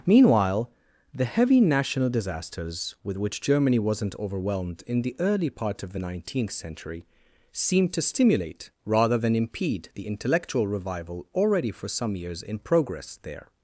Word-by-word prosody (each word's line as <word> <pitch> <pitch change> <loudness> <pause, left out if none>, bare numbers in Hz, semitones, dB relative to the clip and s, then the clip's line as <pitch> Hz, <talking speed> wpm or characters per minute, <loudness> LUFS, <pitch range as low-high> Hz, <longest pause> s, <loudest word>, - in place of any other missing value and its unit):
Meanwhile, 120 - +6 0.4
the 130 -2 0
heavy 245 - +5
national 140 - +3
disasters 85 -5 -5
with 95 -1 -5
which 105 +1 -3
Germany 140 -4 +4
wasn't 105 -2 -2
overwhelmed 95 -3 -5
in 120 0 0
the 125 0 -5
early 185 -3 +1
part 105 -6 -6
of 95 -1 -10
the 95 - -5
nineteenth 95 +5 -5
century 80 +1 -9 0.5
seemed 185 -1 +2
to 165 - -1
stimulate 140 - +2 0.2
rather 115 +3 +4
than 115 0 +1
impede 115 0 -2
the - - -10
intellectual 115 +2 0
revival 90 -3 -6
already 190 - +2
for 100 - -10
some 105 0 -2
years 85 -2 -8
in 105 +1 -7
progress 165 +4 -1
there. - - -12
110 Hz, 150 wpm, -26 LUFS, 95-135 Hz, 0.5 s, Meanwhile